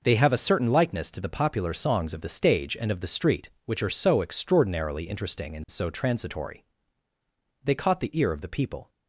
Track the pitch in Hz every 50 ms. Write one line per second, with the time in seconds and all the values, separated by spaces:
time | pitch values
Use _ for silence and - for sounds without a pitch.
0 | _ 120 120 110 143 143 127 113 - - 196 165 127 117 123 156 170 165 - 85
1 | 76 - - - 90 85 - - 143 151 - 110 90 82 82 - - 151 120 98
2 | 82 80 87 78 - 87 - - - 175 117 80 71 71 - - 120 107 104 90
3 | 92 - - - - 160 104 73 - - _ _ _ - 113 - 104 95 - -
4 | - 190 156 107 85 - - - - - 185 175 127 98 87 80 80 76 71 76
5 | 85 85 104 - 104 90 - - 78 73 80 78 80 - - - 90 85 80 -
6 | - 127 120 107 - 85 - - 71 - - - _ _ _ _ _ _ _ _
7 | _ _ _ _ _ _ _ _ _ _ _ _ _ 139 139 - - 190 185 -
8 | - - - 160 139 92 80 71 76 82 - - 135 - - 67 64 _ _ _
9 | _